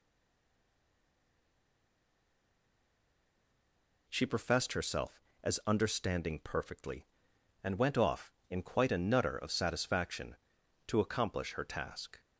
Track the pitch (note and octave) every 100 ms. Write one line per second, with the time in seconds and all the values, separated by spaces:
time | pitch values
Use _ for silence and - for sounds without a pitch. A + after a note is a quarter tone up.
0 | _ _ _ _ _ _ _ _ _ _
1 | _ _ _ _ _ _ _ _ _ _
2 | _ _ _ _ _ _ _ _ _ _
3 | _ _ _ _ _ _ _ _ _ _
4 | _ - B2+ A#2 - B2+ - F2+ - D#2
5 | B1 - _ _ - - - G#2 G#2+ -
6 | G2 F2+ E2 D2+ - D#2+ - - - C2
7 | - _ _ _ _ _ G2 F#2+ C3 C3+
8 | G2 B1 - _ _ F2+ - - B2+ G2
9 | F#2 B2+ C#2 C2 - - F2 E2 - F#2+
10 | E2+ - B1 A#1 _ _ _ _ - A2+
11 | G2 - G#2+ - - - D2+ - C2 -
12 | - - _